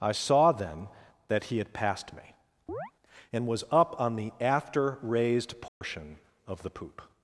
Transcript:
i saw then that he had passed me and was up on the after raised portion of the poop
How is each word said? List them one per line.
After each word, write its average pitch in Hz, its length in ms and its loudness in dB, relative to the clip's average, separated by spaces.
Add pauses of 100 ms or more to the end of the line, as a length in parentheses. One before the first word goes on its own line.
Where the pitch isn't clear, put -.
i 107 100 2
saw 147 400 6
then 95 360 -4 (400)
that 107 180 2
he 117 140 -2
had 101 140 -4
passed - 400 -2
me - 200 -20 (1000)
and 120 140 -2
was 113 260 -2
up 165 280 4
on 117 160 0
the 110 240 -6
after 139 640 0
raised 117 580 0
portion 78 580 -12 (280)
of 95 160 -10
the 95 80 -6
poop - 320 -14 (220)